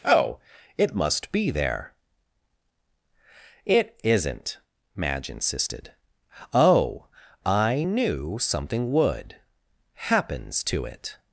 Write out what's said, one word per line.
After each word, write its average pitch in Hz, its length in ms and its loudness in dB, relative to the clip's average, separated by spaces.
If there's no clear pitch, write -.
"Oh, 62 360 4
it - 160 2
must 78 380 -2
be 202 200 0
there." 65 420 -2
"It 220 380 2
isn't," 87 540 0
Madge 69 340 -4
insisted. - 640 -6
"Oh, 120 540 4
I 110 380 2
knew 120 580 -2
something 117 520 -2
would 131 440 0
happens 65 680 -2
to 67 220 -2
it!" - 340 -14